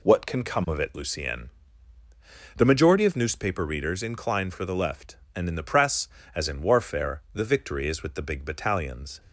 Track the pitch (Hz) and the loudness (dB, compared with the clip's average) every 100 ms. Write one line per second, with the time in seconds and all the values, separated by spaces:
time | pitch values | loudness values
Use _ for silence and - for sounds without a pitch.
0 | 95 - - 131 117 117 82 76 73 73 | 8 6 4 -6 -2 -2 0 -2 -2 -4
1 | 73 - 67 60 62 _ _ - - - | -8 -6 -6 -8 -12 _ _ -20 -20 -20
2 | - - - - - - 123 135 165 196 | -20 -20 -20 -20 -18 2 6 8 8 8
3 | 208 131 117 - 101 90 78 76 73 95 | 4 2 -2 0 -4 -2 -4 -4 -4 -4
4 | 113 120 - 101 95 85 90 92 85 - | -6 -6 -2 -2 -2 -6 -4 -2 -2 -4
5 | - - - - 87 82 76 143 143 - | -16 -20 -14 -6 -4 -4 0 2 2 -2
6 | - - - 87 76 69 80 120 - 73 | -8 -14 -10 -6 -6 -4 2 2 2 -6
7 | 71 71 - 85 110 135 - 71 71 78 | -4 -8 -10 -6 -2 -2 -2 -4 -4 -4
8 | 78 - 76 71 71 76 107 98 69 62 | -8 -8 -8 -8 -8 -6 -2 -2 -4 -10
9 | 69 - - | -14 -16 -20